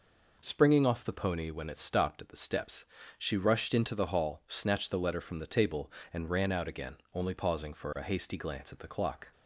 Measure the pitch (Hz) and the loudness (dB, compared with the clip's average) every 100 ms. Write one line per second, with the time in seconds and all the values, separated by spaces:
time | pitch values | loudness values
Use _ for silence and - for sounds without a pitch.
0 | _ _ _ _ - - 147 147 135 117 | _ _ _ _ -12 4 6 8 6 2
1 | - - 98 85 80 78 78 71 - 113 | -4 -2 -2 -2 -4 -6 -6 -2 2 4
2 | 76 - - - - - - - - - | 2 -2 -12 -6 -2 -2 -2 -8 -8 -20
3 | - - - 104 98 113 - 120 113 104 | -20 -8 -2 2 4 4 4 2 2 -2
4 | 87 90 78 76 _ - 104 101 - 95 | 0 2 0 -6 _ 0 2 2 0 0
5 | 90 85 - 82 78 - 104 76 69 - | 0 -2 -6 -8 0 2 2 0 -6 -12
6 | - 85 80 90 98 92 80 76 67 69 | -8 -6 -2 0 2 0 -2 -6 -10 -12
7 | _ 90 92 92 95 82 76 - 76 73 | _ -4 -4 0 0 0 -4 -8 -6 -6
8 | 78 92 - - 80 69 - - - - | -4 -2 -2 -4 -4 -6 -10 -12 -10 -4
9 | 85 - - _ | -4 -4 -18 _